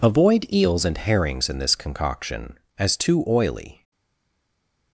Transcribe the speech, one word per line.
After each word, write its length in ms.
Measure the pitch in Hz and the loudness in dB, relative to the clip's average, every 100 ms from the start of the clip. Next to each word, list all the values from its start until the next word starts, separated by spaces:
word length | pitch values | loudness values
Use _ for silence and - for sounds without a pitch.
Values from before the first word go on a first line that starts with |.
Avoid 440 | 117 113 190 226 - | 4 6 4 4 0
eels 320 | 101 92 85 | 0 2 2
and 140 | 85 76 | -2 -2
herrings 500 | - 107 78 64 - | 0 0 0 -4 -6
in 120 | 67 | -4
this 160 | 67 | -4
concoction 800 | - 76 71 73 - - 57 - - _ - | -4 -4 -4 -4 -4 -10 -10 -12 -16 _ -4
as 180 | 98 - | -4 0
too 260 | - 170 - | 0 0 2
oily. 580 | 120 95 55 - - _ _ _ _ _ _ _ _ _ _ _ | 0 0 -4 -14 -20 _ _ _ _ _ _ _ _ _ _ _